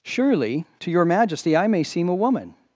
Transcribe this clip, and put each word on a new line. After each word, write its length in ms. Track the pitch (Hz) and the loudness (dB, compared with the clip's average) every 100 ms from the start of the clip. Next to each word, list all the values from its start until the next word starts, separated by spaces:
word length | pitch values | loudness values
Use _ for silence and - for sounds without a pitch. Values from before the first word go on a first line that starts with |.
Surely 600 | - - 269 202 110 139 170 _ | -6 0 2 2 0 -4 -8 _
to 100 | - | -2
your 160 | 175 | 2
Majesty 500 | 170 180 226 156 165 | 2 2 0 0 0
I 120 | 156 208 | 2 2
may 160 | 196 | 0
seem 260 | 151 175 175 | -2 -2 -2
a 60 | |
woman. 400 | 180 233 226 87 - _ | 0 0 -2 -6 -20 _